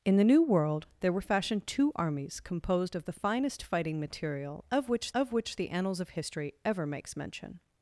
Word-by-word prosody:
In 195 0 +6
the 200 - +8
New 270 +9 +9
World 155 - +3
there 185 - +3
were 195 +2 0
fashioned 200 +1 0
two 280 +2 +3
armies 145 -4 -2
composed 180 +1 -1
of 170 -4 -5
the 180 - -5
finest 230 - -1
fighting 160 -3 -1
material 145 -1 -6
of 265 0 +1
which 235 -1 0
of 255 0 +1
which 230 -2 -1
the 185 -3 -4
annals 185 +1 -1
of 180 - -6
history 155 -3 -6
ever 210 -7 0
makes 145 -1 -7
mention. - - -10
185 Hz, 200 wpm, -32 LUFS, 155-220 Hz, -, New